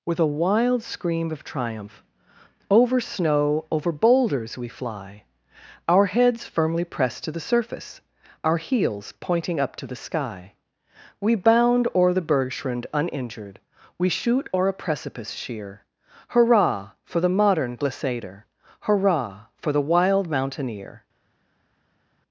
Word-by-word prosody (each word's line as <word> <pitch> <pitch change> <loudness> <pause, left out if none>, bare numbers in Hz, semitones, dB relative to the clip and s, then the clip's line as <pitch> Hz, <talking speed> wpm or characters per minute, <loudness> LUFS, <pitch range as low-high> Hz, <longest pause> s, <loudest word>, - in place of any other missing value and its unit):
with 170 -1 -2
a 165 - +5
wild 205 +11 +2
scream 165 -7 -3
of 155 -2 -7
triumph, 110 -6 -7 0.7
Over 245 +4 +6
snow, 155 -8 0
over 155 +2 0
boulders 160 - +2
we 120 -1 -6
fly, 105 -4 -10 0.6
Our 190 +4 +6
heads 245 +2 +2
firmly 165 +1 0
pressed 130 -8 -3
to 155 - -4
the 165 - -6
surface, 235 +8 -2 0.4
Our 160 +1 +3
heels 160 - -2
pointing 170 -3 -2
up 140 - -1
to - - -9
the 130 - -8
sky! 110 - -6 0.7
We 220 +3 +2
bound 235 +3 +4
o'er 180 0 +4
the 185 - +1
bergschrund 130 -5 -2
uninjured, 125 - -4 0.4
We 180 +1 +2
shoot 240 +8 0
o'er 185 +1 +2
a - - 0
precipice 150 - -6
sheer; 105 -4 -9 0.4
Hurrah, 205 - +4
for 170 - -2
the 180 +1 +2
modern 180 -11 +2
glissader! 120 -8 -4 0.4
Hurrah, 155 - +1
for 150 - -2
the 145 - +3
wild 175 +4 +3
mountaineer! 135 -7 -4
160 Hz, 130 wpm, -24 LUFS, 125-195 Hz, 0.7 s, Over